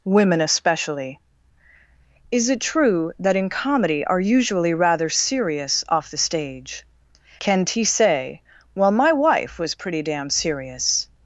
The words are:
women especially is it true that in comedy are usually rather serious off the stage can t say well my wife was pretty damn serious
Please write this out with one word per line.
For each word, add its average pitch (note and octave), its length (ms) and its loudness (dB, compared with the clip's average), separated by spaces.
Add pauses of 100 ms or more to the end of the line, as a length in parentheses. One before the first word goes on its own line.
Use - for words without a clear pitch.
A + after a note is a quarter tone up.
women F#3+ 380 4
especially D3+ 760 -2 (1120)
is A#3+ 180 0
it C4+ 100 0
true F#3+ 600 0
that F#3+ 160 2
in F#3+ 160 0
comedy G3 520 0
are F#3 160 0
usually G3 540 2
rather E3 360 2
serious D#3 800 -2
off D#3 220 -2
the D3+ 80 -8
stage C3+ 680 -6 (540)
can F#3+ 280 2
t A3+ 180 -2
say D3+ 580 0 (320)
well G3 160 2
my C4 240 4
wife C#4+ 460 0
was E3 160 -6
pretty E3 260 -6
damn D3 300 -6
serious C3 760 -4 (180)